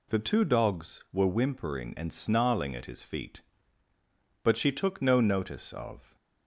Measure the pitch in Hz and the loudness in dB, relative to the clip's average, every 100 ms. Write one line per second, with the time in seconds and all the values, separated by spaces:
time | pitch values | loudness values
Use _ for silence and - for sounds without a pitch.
0 | _ 107 - 220 180 120 110 87 - - | _ -2 2 2 4 4 4 0 -8 -10
1 | - 95 95 98 135 131 80 67 60 - | -6 2 2 4 0 -2 -4 -4 -6 -6
2 | 80 - - 113 123 110 71 62 - 60 | -6 -4 0 2 2 0 -2 -6 -8 -12
3 | - 78 55 - _ _ _ _ _ _ | -8 -8 -8 -16 _ _ _ _ _ _
4 | _ _ _ _ 120 110 139 135 196 190 | _ _ _ _ 0 2 0 0 -4 0
5 | 131 127 110 98 92 67 - 95 110 110 | 2 4 4 2 -2 -8 -10 -10 -10 -12
6 | _ _ _ _ | _ _ _ _